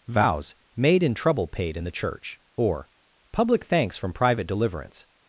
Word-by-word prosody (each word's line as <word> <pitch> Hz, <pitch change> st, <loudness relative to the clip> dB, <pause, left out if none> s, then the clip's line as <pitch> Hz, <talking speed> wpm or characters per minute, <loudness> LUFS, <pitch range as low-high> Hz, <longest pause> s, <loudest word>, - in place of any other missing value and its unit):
Vows 105 Hz, -10 st, +2 dB, 0.2 s
made 160 Hz, +9 st, +5 dB
in 150 Hz, -, +3 dB
trouble 160 Hz, +8 st, +1 dB
paid 85 Hz, -4 st, -5 dB
in 85 Hz, -, -7 dB
the 90 Hz, -, -5 dB
church; -, -, -6 dB, 0.2 s
or, -, -, -1 dB, 0.4 s
Public 230 Hz, +1 st, +2 dB
thanks 170 Hz, -3 st, +1 dB
from 95 Hz, -, -5 dB
private 115 Hz, 0 st, +2 dB
deliverance. 95 Hz, -, -4 dB
115 Hz, 160 wpm, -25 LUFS, -, 0.4 s, made